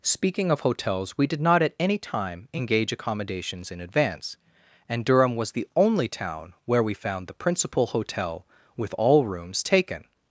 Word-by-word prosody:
Speaking 190 0 +1
of 150 -2 +2
hotels, 95 -8 -2
we 140 - +3
did 150 +1 -4
not 170 +1 +6
at 155 - +1
any 190 +5 +2
time 95 - -6
engage 110 -4 +1
accommodations 95 -4 -6
in 90 - -11
advance, 95 +12 -1 0.5
and 115 -1 -3
Durham 130 -1 +5
was 115 -2 -3
the - - -5
only 195 - +4
town 80 -3 -8
where 120 0 +3
we 110 -2 -1
found 95 -2 -6
the - - -13
principal 175 -8 0
hotel 105 -8 -4 0.3
with - - -6
all 140 +6 +6
rooms 90 -1 -4
taken. 190 -1 +2
115 Hz, 170 wpm, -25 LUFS, 95-150 Hz, 0.5 s, not